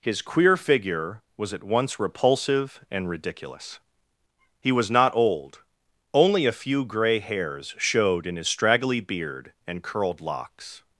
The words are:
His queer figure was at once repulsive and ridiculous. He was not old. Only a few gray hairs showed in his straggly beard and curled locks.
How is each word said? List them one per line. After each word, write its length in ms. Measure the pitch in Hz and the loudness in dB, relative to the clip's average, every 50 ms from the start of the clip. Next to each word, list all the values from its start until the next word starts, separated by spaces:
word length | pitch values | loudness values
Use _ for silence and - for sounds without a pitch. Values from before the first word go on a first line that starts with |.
His 220 | - 120 107 - - | -2 -2 -4 -4 -6
queer 340 | - - 156 175 185 190 | -2 2 4 6 6 4
figure 640 | 180 - - 143 127 95 98 87 80 80 85 107 110 _ _ _ | 2 4 2 2 2 4 -2 -4 -4 -4 -6 -10 -14 _ _ _
was 160 | - 104 98 101 | -8 -8 -8 -8
at 100 | 90 101 | -10 -4
once 360 | 98 110 120 135 135 - - | 0 0 0 0 0 -4 -4
repulsive 800 | 104 90 _ - - 127 135 - - - 139 139 139 135 - - - _ | -4 -4 _ 2 4 4 4 4 0 0 0 0 -2 -4 -12 -20 -14 _
and 180 | - 95 92 | -6 -4 -4
ridiculous. 720 | 87 85 78 - 87 - - - 69 64 - - - - - _ _ _ _ _ _ _ _ _ _ _ _ _ _ _ _ | -4 -6 -6 -6 -10 -10 -10 -16 -16 -16 -16 -16 -18 -18 -20 _ _ _ _ _ _ _ _ _ _ _ _ _ _ _ _
He 120 | - 131 | 0 2
was 180 | 127 123 113 101 | 2 2 2 4
not 260 | 117 123 127 127 - | 6 6 6 6 4
old. 440 | 117 117 110 90 76 69 71 - - _ _ _ _ _ _ _ _ _ _ | 4 2 2 2 -2 -6 -14 -20 -20 _ _ _ _ _ _ _ _ _ _
Only 360 | - 139 165 190 202 190 147 | 4 4 6 6 4 2 2
a 40 | 120 | 0
few 340 | 110 - - 135 139 139 135 | -2 -2 -6 -4 -4 -2 -4
gray 340 | 104 104 110 113 113 113 107 | -4 -2 0 2 2 2 0
hairs 560 | - - 107 95 87 76 71 69 69 - - | -2 -6 -6 -6 -4 -6 -8 -12 -14 -16 -10
showed 480 | - - - - 117 107 98 90 87 80 | -6 -6 0 2 2 2 2 0 0 -4
in 100 | 90 87 | -6 -8
his 140 | 82 82 | -6 -4
straggly 540 | - - - 113 107 117 120 131 131 127 120 | -6 -2 0 4 4 4 4 2 -2 -4 -4
beard 500 | 101 - 98 87 82 76 67 65 65 - _ _ _ | -4 -6 -8 -6 -6 -8 -10 -12 -16 -20 _ _ _
and 160 | - 87 87 | -10 -10 -10
curled 380 | - - - 107 101 90 82 - | -10 -6 -4 -2 -2 -2 -2 -4
locks. 640 | 80 78 73 64 58 - _ _ - - - - _ _ _ | -6 -6 -6 -6 -8 -12 _ _ -20 -18 -18 -20 _ _ _